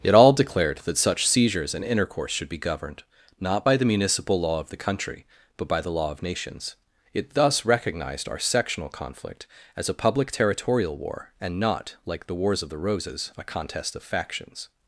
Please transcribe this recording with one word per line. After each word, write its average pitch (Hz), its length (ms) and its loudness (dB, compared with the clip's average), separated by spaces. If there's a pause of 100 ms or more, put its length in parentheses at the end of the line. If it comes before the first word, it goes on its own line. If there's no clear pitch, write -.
It 98 120 4
all 127 180 12
declared 90 460 0
that - 180 -4
such - 300 2
seizures 98 480 2
and 80 100 -6
intercourse 104 460 -2
should - 180 -6
be 85 80 -8
governed, 76 460 -6 (360)
not 95 260 0
by 135 120 6
the 131 100 2
municipal 98 540 2
law 80 220 0
of - 80 -10
the - 80 -12
country, - 480 -6 (320)
but - 100 -6
by 82 140 2
the 85 100 -6
law 80 200 0
of 73 120 -8
nations. - 520 -8 (380)
It - 200 -4
thus 143 320 2
recognized 82 640 0
our - 100 -8
sectional - 500 -2
conflict - 560 -12 (300)
as - 140 -4
a 92 100 -4
public 131 320 2
territorial 104 680 0
war - 340 -8 (100)
and 90 180 -4
not, - 360 -2 (100)
like 82 220 -6
the 90 80 -6
Wars 92 280 0
of 73 60 -10
the 78 80 -10
Roses, 87 600 -4
a - 60 -14
contest - 520 -8
of - 80 -10
factions. - 680 -8 (180)